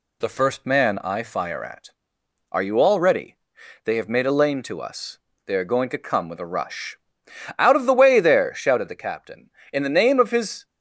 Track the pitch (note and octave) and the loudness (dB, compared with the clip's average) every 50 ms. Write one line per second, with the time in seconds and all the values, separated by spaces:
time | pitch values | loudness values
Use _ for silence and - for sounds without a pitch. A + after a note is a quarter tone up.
0 | _ _ _ _ - A2+ - - C3+ C3+ - - _ C3 C3+ C#3 C3 A2 G2 F#2+ | _ _ _ _ -8 -8 -2 -2 -2 -2 -2 -6 _ 0 0 2 2 2 0 -2
1 | - F#2 G2 A2 A#2 A2+ - G2+ F2+ F2 D#2+ B1+ A1+ A1+ A1+ - _ - _ _ | -6 -6 -6 -6 -8 -6 -6 -6 -6 -6 -8 -10 -10 -12 -16 -18 _ -20 _ _
2 | _ _ _ _ _ _ _ _ _ _ - F2+ G2 G2 G#2+ A#2 D3 F#3 G#3 F3+ | _ _ _ _ _ _ _ _ _ _ -6 -6 -4 -2 0 2 2 2 2 2
3 | E3+ F#3 D#3+ G2 C2 - _ _ _ _ _ - - - - _ _ A2 A2+ A2+ | 2 0 0 0 -4 -12 _ _ _ _ _ -20 -20 -20 -20 _ _ -4 -4 -4
4 | G#2 G#2 A#2 B2 B2+ C3+ C#3+ C#3+ D3 D3 C#3+ C3+ A#2+ - G2+ D#2 A#1+ A1 - - | -4 -2 -2 0 0 0 2 2 2 2 0 -6 -6 -8 -10 -10 -10 -12 -12 -14
5 | - - - _ _ _ _ _ _ - G2 F#2+ F#2 F2+ A#2+ B2 C3 B2 - - | -16 -16 -18 _ _ _ _ _ _ -4 -2 -2 0 0 0 0 0 -2 -6 -10
6 | - - - G#2 F2 E2 E2+ E2+ F2+ E2+ F2+ E2+ - - - - - - - _ | -6 -2 -2 -2 -2 -4 -10 -12 -10 -6 -4 -6 -6 -6 -10 -14 -14 -14 -16 _
7 | _ _ _ _ _ _ - - - - - - D3 A3+ C#4 D4 B3 A#3+ C4 A#3 | _ _ _ _ _ _ -20 -18 -16 -12 -4 2 4 4 4 4 2 2 6 6
8 | C4+ C4 C4 A3+ E3 D#3+ C3+ G#2+ F2+ - - - - C#3+ B2+ A2 G2+ F2+ F2+ - | 6 8 8 6 6 6 6 6 4 0 -4 -2 0 2 2 2 0 -6 -10 -8
9 | - G2+ E2+ D2 _ - - - _ _ _ _ - - - C#3 C#3 C#3 C#3+ F3 | -8 -8 -8 -8 _ -20 -20 -20 _ _ _ _ -20 -8 -6 -4 -4 0 2 2
10 | G#3+ B3+ C#4 B3+ A#3+ G3+ A#3 A#3+ A3+ G3 - - - _ _ _ | 4 4 4 4 2 2 0 -4 -2 -4 -12 -16 -18 _ _ _